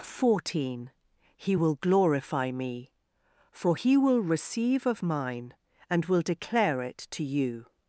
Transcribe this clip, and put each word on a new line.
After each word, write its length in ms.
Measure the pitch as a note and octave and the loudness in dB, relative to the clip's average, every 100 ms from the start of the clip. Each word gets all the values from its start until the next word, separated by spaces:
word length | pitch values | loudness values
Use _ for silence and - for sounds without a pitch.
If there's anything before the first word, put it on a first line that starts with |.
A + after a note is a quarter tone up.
Fourteen" 840 | - - B3 G3+ - E3 C3 B2 A#2+ _ _ _ _ _ | -16 0 2 2 0 -4 -4 -6 -12 _ _ _ _ _
He 180 | - | -2
will 220 | F#3 D#3+ | 0 0
glorify 760 | D3 F3+ G3 F3+ C#3+ - D3 B2+ | 0 2 4 4 0 -2 -4 -2
me: 400 | B2+ B2+ B2 B2+ _ _ _ _ _ _ | -4 -6 -8 -14 _ _ _ _ _ _
for 240 | - F3+ | -2 0
he 240 | D#3+ B3 C#4 | 2 4 4
will 240 | C4+ B3 | 6 2
receive 640 | F3+ D#3+ - - A#3 C4 | 2 -2 -2 -2 0 0
of 160 | B3+ A3+ | 0 -2
mine, 540 | F3 D3+ B2+ A#2+ A#2+ - _ _ _ | -2 -2 -4 -6 -12 -20 _ _ _
and 180 | F3 D#3+ | -2 2
will 140 | F3+ | 0
declare 600 | E3+ E3+ - A#3 G3 C3 | 0 -4 -2 0 2 0
it 240 | B2 - - | -4 -10 -14
to 120 | - | -8
you. 440 | C#3+ C#3+ C3 A#2 A2+ _ | -2 0 -2 -4 -14 _